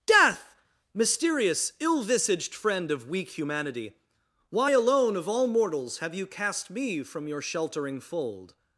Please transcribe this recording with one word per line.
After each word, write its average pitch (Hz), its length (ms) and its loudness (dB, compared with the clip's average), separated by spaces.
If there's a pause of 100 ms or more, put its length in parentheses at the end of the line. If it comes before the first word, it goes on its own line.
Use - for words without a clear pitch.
Death! 370 480 6 (400)
mysterious, 226 840 2
ill 320 220 2
visaged 202 540 0
friend 185 340 -2
of 131 180 -2
weak 180 220 -4
humanity! 143 680 -6 (520)
Why 262 220 2
alone 247 480 4
of 165 100 -4
all 247 220 2
mortals 165 500 0
have 165 160 -6
you 190 100 -6
cast 196 460 -6
me 196 320 -4
from 151 240 -8
your 147 140 -6
sheltering 147 580 -4
fold? 110 560 -8 (220)